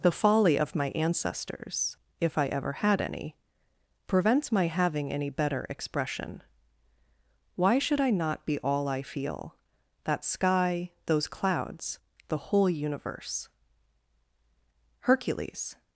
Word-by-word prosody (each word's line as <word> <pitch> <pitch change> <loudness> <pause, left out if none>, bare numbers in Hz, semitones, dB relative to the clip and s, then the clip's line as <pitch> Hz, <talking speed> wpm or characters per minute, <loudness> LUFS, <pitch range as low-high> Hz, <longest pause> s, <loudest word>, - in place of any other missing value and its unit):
The 180 - +6
folly 210 -4 +5
of 150 +1 0
my 140 -2 0
ancestors 165 +1 -1 0.2
if 165 -2 0
I 145 -2 +3
ever 140 0 -2
had 205 +5 +3
any - - -5 0.7
prevents 220 +9 +3
my 190 -6 +4
having 165 -5 0
any 145 0 -2
better 145 -1 -1
expression.... - - -5 1.1
Why 195 +8 +5
should 290 +1 +1
I 270 -2 +3
not 160 -6 0
be 150 -2 -1
all 140 +1 0
I 135 -1 -1
feel 140 0 -6 0.5
that - - -1
sky, 180 -1 +1 0.2
those 150 -2 +2
clouds 190 -3 -2 0.3
the 155 - -1
whole 195 +5 +3
universe? 150 -4 -4 1.5
Hercules! 255 0 0
165 Hz, 120 wpm, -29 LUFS, 145-195 Hz, 1.5 s, The